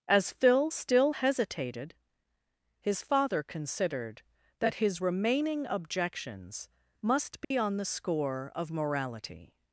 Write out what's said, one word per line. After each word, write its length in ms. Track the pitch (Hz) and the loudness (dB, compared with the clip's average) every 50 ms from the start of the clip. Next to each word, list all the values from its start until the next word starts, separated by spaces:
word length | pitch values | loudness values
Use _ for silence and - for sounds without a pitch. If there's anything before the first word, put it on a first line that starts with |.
| _ | _
As 240 | - 196 202 190 - | 4 4 4 4 0
Phil 400 | - _ - 247 247 269 294 320 | -2 _ 6 6 8 6 4 0
still 460 | - - - - 247 247 269 294 | -2 -6 0 4 6 6 6 6
hesitated, 800 | 294 - 262 262 269 - 214 _ - - 135 123 117 117 135 170 - _ _ _ _ _ _ _ _ _ _ _ _ _ _ _ _ _ | 2 2 0 0 2 2 -2 _ -2 -6 -6 -4 -4 -8 -8 -10 -12 _ _ _ _ _ _ _ _ _ _ _ _ _ _ _ _ _
his 220 | _ 208 202 - | _ -2 -2 -2
father 400 | - _ 277 269 277 269 190 156 | 0 _ 2 2 2 2 0 -2
considered 800 | 151 - - 165 151 139 - - 196 165 151 127 117 113 110 - _ _ _ _ _ _ _ _ | -2 -4 -6 -6 -6 -6 -2 -2 -2 0 0 -4 -6 -6 -10 -14 _ _ _ _ _ _ _ _
that 160 | 233 226 - | -2 -2 0
his 280 | - 220 208 185 170 | 2 0 0 0 0
remaining 680 | 185 180 175 190 202 226 254 285 302 311 311 294 285 | -2 0 0 2 2 2 2 2 0 -2 -2 -4 -4
objections 1000 | - - 185 165 - - 185 175 175 - - - 131 107 95 90 90 101 - - _ _ _ _ _ _ _ | -4 -4 -4 -4 -4 -2 -2 -2 -2 -4 -8 -8 -8 -10 -10 -12 -12 -12 -14 -14 _ _ _ _ _ _ _
must 380 | - 214 254 285 - - - - | -2 0 0 0 -2 -6 -10 -14
be 180 | - - 269 | -8 -4 -2
on 200 | 254 220 202 196 | 0 0 0 -2
the 80 | 202 202 | -2 -4
score 640 | - - - - 190 165 156 147 135 131 131 131 139 - | -6 -8 -6 -2 -2 0 0 0 0 -2 -4 -6 -6 -6
of 180 | - 170 151 | -6 -6 -4
morality. 840 | 160 160 151 147 147 139 135 127 117 110 - - 87 80 85 85 _ _ _ _ | -2 -2 0 0 0 -2 -2 -4 -6 -10 -12 -12 -14 -16 -18 -20 _ _ _ _